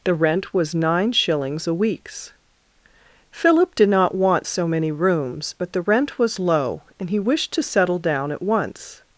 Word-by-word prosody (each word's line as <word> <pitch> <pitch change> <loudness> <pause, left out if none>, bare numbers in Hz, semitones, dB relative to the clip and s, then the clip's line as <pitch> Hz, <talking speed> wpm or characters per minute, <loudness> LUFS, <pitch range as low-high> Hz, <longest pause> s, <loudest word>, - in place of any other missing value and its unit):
The 180 - +2
rent 165 +3 0
was 170 -4 0
nine 170 +6 +1
shillings 155 - 0
a 165 - 0
weeks. 215 +6 -4 1.0
Philip 345 0 +3
did 210 -2 +5
not 190 -3 +3
want 190 -2 +2
so 175 -2 -2
many 160 -1 -1
rooms, 150 -4 -2
but 180 0 -6
the 185 - -1
rent 230 +10 +1
was 230 -3 0
low 165 -7 -1 0.2
and 185 -2 -8
he 210 - 0
wished 260 +10 -1
to 320 - 0
settle 180 -7 +1
down 150 -4 -2
at 145 - -7
once. 215 +5 -4
180 Hz, 175 wpm, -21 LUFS, 160-210 Hz, 1.0 s, did